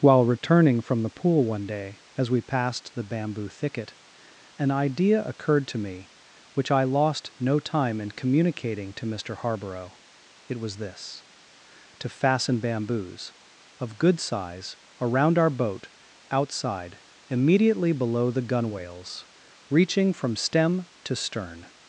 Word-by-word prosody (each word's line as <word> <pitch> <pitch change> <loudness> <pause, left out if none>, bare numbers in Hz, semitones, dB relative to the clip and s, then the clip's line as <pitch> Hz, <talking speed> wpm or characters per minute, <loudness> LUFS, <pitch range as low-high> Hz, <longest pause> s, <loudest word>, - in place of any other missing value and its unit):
While 130 -3 +9
returning 125 +2 +5
from 115 -1 -1
the 110 - -3
pool 165 -7 +3
one 105 -3 -4
day, 100 -1 -8 0.2
as 130 -2 0
we 125 -2 +3
passed 125 0 -3
the 120 - -5
bamboo 105 -1 -6
thicket 120 0 -7 0.7
an 140 -2 +2
idea 140 +11 +2
occurred 145 -3 0
to - - -5
me 95 -2 -9 0.4
which 135 -2 -1
I 135 -2 +4
lost 140 +3 +1
no 135 +3 +2
time 135 -8 -1
in 105 0 -7
communicating 125 - 0
to 115 - -9
Mister 110 -2 -6
Harborough. 95 -6 -6 0.5
It 125 - -6
was 110 -3 -7
this; 105 -4 -11 0.8
to - - -6
fasten 130 -2 +1
bamboos, 110 -4 -4 0.4
of 110 -4 -8
good 170 0 +4
size, 90 0 -6 0.2
around 135 +8 +3
our 165 -1 +6
boat, 120 -8 -4 0.4
outside, 125 -10 -2 0.3
immediately 175 - +4
below 120 -4 0
the 130 +1 -1
gunwales, 100 -7 -5 0.4
reaching 185 +5 +4
from 130 -7 -3
stem 165 - +2 0.2
to 130 - -3
stern. 90 -8 -6
125 Hz, 135 wpm, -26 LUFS, 105-145 Hz, 0.8 s, While